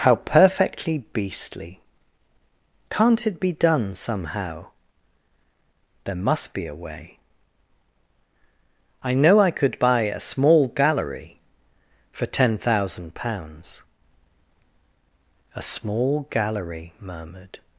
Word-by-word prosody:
"How - - +7
perfectly 185 -5 +3
beastly! 95 -3 -5 1.1
Can't 230 +1 +3
it 195 -6 -3
be 185 -1 0
done 155 - +1
somehow? 95 -5 -6 1.4
There 100 - -5
must 90 - -1
be - - -5
a - - -9
way. 80 -1 -13 1.8
I 125 -1 -1
know 160 +10 +6
I 195 -4 +5
could 140 -4 -1
buy 125 -4 +2
a - - -6
small 145 0 +4
Gallery 140 +3 -1 0.7
for - - -5
ten 120 -5 +1
thousand 95 -7 -2
pounds." 85 -8 -9 1.7
"A - - -9
small 130 +7 -2
Gallery," 90 -7 -4
murmured 90 +1 -14
115 Hz, 100 wpm, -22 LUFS, 95-150 Hz, 1.8 s, How